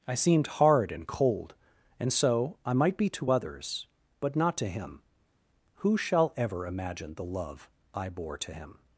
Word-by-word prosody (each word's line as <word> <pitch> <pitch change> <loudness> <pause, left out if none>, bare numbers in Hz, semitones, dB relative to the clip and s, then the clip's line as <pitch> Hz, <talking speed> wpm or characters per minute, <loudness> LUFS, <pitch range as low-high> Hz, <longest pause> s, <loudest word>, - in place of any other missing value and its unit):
I 125 - -2
seemed 160 +3 +5
hard 145 - +5
and 80 0 -10
cold; - - 0 0.4
and 125 +2 -1
so 125 - +2
I 125 - -1
might 155 +9 +3
be 210 -2 +2
to 145 -6 -2
others, 75 - -1 0.3
but 140 +1 -3
not 170 +2 +2
to - - -1
him! 95 - -9 0.7
who 210 +2 +2
shall 165 -6 +3
ever 95 -7 -3
imagine 90 -3 -7
the 95 - -8
love 90 -5 -8 0.2
I 95 -2 -5
bore 90 -3 -9
to - - -6
him? - - -15
125 Hz, 175 wpm, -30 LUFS, -, 0.7 s, seemed